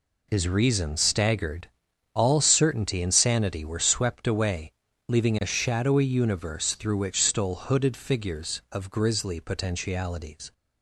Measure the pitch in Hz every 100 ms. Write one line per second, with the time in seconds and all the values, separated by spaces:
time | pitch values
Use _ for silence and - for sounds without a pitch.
0 | _ _ _ 101 87 95 127 104 78 78
1 | - - 107 110 80 80 - _ _ _
2 | _ - 120 151 - - 156 127 98 90
3 | 87 - 123 117 101 82 78 82 - -
4 | 123 - - 107 107 85 78 _ _ _
5 | - 120 117 107 95 - - 117 131 139
6 | 135 127 117 92 82 78 - - 107 101
7 | 98 - - - 95 87 - 135 135 120
8 | - 131 95 78 82 - _ 104 98 -
9 | 110 107 101 82 - 95 92 87 - 92
10 | 90 87 78 78 - _ _ _